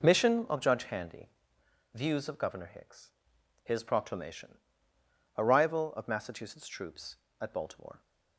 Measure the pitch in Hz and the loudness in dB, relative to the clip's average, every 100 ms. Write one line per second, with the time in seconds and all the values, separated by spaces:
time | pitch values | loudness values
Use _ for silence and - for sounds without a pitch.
0 | 156 185 240 233 226 143 139 123 - 101 | 8 8 6 2 0 0 2 2 0 -6
1 | 85 - - _ _ _ _ _ _ 113 | -6 -12 -18 _ _ _ _ _ _ -4
2 | 151 147 - 143 98 98 87 - - - | -2 -2 -4 -4 -4 -4 -12 -16 -20 -20
3 | - _ _ _ _ _ - 117 113 113 | -20 _ _ _ _ _ -4 -4 2 0
4 | - 98 78 - - - _ _ _ _ | 0 -8 -8 -12 -18 -20 _ _ _ _
5 | _ _ _ - 110 135 160 160 156 - | _ _ _ 0 6 6 6 0 -4 -6
6 | - 107 - 113 107 - - - 87 - | -4 -4 -6 -10 -12 -14 -16 -10 -10 -10
7 | - - _ _ 110 92 78 - - - | -16 -18 _ _ -6 -6 -8 -12 -18 -18
8 | _ _ _ | _ _ _